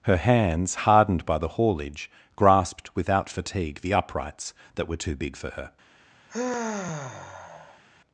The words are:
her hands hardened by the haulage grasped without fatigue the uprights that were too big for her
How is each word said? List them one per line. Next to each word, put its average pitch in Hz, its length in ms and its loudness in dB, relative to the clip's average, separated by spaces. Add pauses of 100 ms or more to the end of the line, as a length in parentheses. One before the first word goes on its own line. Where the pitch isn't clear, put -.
her 98 140 4
hands 92 580 2
hardened 104 500 4
by 80 120 0
the 80 120 -2
haulage 76 600 -2 (260)
grasped 95 600 4
without 98 340 0
fatigue 85 520 -6
the 90 120 -2
uprights - 600 -4 (220)
that 82 120 -4
were 80 100 -4
too 78 180 -6
big 69 200 -8
for 65 160 -10
her 69 200 -12 (2500)